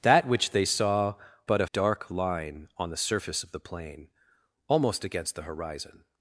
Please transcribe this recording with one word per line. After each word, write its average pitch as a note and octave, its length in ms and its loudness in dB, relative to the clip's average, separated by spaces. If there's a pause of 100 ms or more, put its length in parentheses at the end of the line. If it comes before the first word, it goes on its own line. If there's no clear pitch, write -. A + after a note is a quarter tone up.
That C#3 260 6
which B2 240 2
they G2 140 2
saw G2+ 500 0 (300)
but G#2 160 4
a F#2 100 2
dark G2+ 380 0
line E2 580 -4 (100)
on E2+ 120 -4
the E2 60 -8
surface - 460 -4
of - 100 -14
the D2+ 80 -8
plain, D#2 480 -12 (600)
almost C#3 360 2
against F2+ 320 -6
the D#2+ 60 -8
horizon. D#2+ 640 -10 (160)